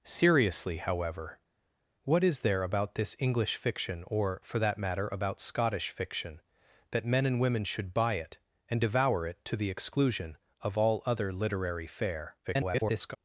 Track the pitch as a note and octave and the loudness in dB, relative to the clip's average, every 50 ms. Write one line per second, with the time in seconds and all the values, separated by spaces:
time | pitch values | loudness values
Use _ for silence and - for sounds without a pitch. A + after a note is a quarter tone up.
0 | _ - - - E3+ F3 E3 D3 A2+ F#2+ - - - F#2 E2+ E2 - - F2+ F2 | _ -4 2 4 6 6 8 6 6 4 2 2 0 0 -2 -2 0 0 0 0
1 | E2+ E2 E2 E2 D#2+ D#2 - _ _ _ _ _ _ _ _ _ _ _ _ _ | 0 -4 -4 -6 -10 -10 -12 _ _ _ _ _ _ _ _ _ _ _ _ _
2 | _ C3+ D3+ F3 F3+ F#3 D3 - - A2 G2 F#2+ F#2+ F#2 G2+ G2+ G#2 - _ - | _ 0 2 4 4 2 2 2 2 2 2 2 0 0 0 0 0 -2 _ -2
3 | G#2+ - - - C#3 B2+ A#2+ A#2+ G#2+ - - - - B2+ A2 - - - F#2 E2+ | 0 0 0 0 0 0 2 2 0 0 -2 -2 -2 -4 -2 -2 -6 -4 -6 -8
4 | F2+ - A2 G#2+ G#2 F#2+ F#2 - - - - A#2 G#2+ G#2 G2+ G#2 G2+ F#2 F2+ F#2+ | -6 -4 -2 0 0 0 -2 -4 -10 -6 -2 0 0 0 0 0 -2 -2 -2 -2
5 | G2+ - - F#2+ G2+ G2 G2+ - - - - - A#2 A2+ G#2+ F2+ - - - - | -2 -4 -4 -4 -4 -4 0 0 0 0 0 0 0 0 0 -2 -4 -6 -4 -6
6 | F#2 - - - - E2 D#2 D#2+ _ _ _ _ _ _ _ _ _ _ - A#2 | -8 -6 -4 -8 -8 -8 -12 -14 _ _ _ _ _ _ _ _ _ _ -4 -2
7 | G2+ A#2 B2 C3 C3+ C3 B2+ A#2+ B2+ B2+ B2 A2 G#2 - - - G2 F2+ - A2+ | 0 2 2 2 2 2 2 2 2 2 2 0 -2 -2 -4 -6 -6 -2 0 0
8 | A2+ A#2 G#2+ E2+ D#2 - - _ _ _ _ _ _ _ A#2 A#2 A#2 G#2+ G#2 B2+ | 0 2 0 -2 -4 -8 -12 _ _ _ _ _ _ _ 0 2 2 2 4 2
9 | C3+ C3+ A2 F2 E2 E2+ F2+ _ _ - A#2+ G#2 G#2+ G2 F2+ - - - - C#3 | 4 4 2 2 0 -4 -6 _ _ -6 -4 -2 -2 -2 -2 -4 -6 -2 0 2
10 | C#3 B2+ A2 - F2+ D#2+ D2 - _ _ _ _ - G#2+ G2+ G#2+ A2 A2+ A2 G2+ | 2 2 2 -2 -6 -8 -10 -14 _ _ _ _ -6 -2 0 2 2 2 2 0
11 | - B2 A#2+ G#2+ G#2 G2 F#2 F#2 G#2+ G#2 G2+ F#2+ F#2 F2 F2 E2+ E2 D#2+ - - | 0 -2 -2 0 -2 -4 -2 -2 -2 -2 0 -2 -2 -2 -4 -4 -8 -10 -6 -4
12 | A2+ G2 E2+ D#2 D#2 - - _ _ - F#2 C#3 B2+ F#2 F2+ - A2+ G#2 A2 G#2 | -2 -2 -2 -4 -8 -10 -14 _ _ -4 -2 -2 -2 0 -2 0 0 0 0 -2
13 | - - - _ | -2 -6 -6 _